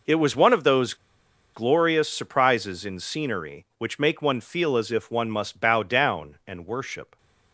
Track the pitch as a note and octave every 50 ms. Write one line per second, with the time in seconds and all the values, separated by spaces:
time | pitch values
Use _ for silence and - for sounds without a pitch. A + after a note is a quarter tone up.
0 | _ - D3+ E3 D#3 C#3 A2+ B2+ F3 A#3 B3+ F#3 C#3 D3 C3+ C3 B2+ G#2+ - _
1 | _ _ _ _ _ _ _ _ _ _ _ - A2+ B2 D3+ E3+ E3 E3 D#3+ D#3
2 | D#3 - - - - _ - C#3 B2+ C3 B2+ A2+ - G2+ F2+ E2+ G2 G2+ F#2+ F2+
3 | - - - D#3 D3+ C3+ A2 F2+ D#2 D2 D2 - _ _ _ _ A#2 A#2 - -
4 | C#3+ D#3 D#3 - - C#3+ C3 A#2+ - - - F3 E3+ D3+ C3 A#2 G#2+ G#2+ A#2 G#2+
5 | - - A#2 A#2 A#2 A2+ A2 G#2 G2+ - - - - A2+ A#2 A2+ G#2 F2 A#2+ B2+
6 | C#3+ C3 G2+ E2 D2+ D2 D2 _ _ - F#2+ F2 E2 F2+ A2+ C3 C3+ - - -
7 | C2 _ _ _ _ _ _ _ _ _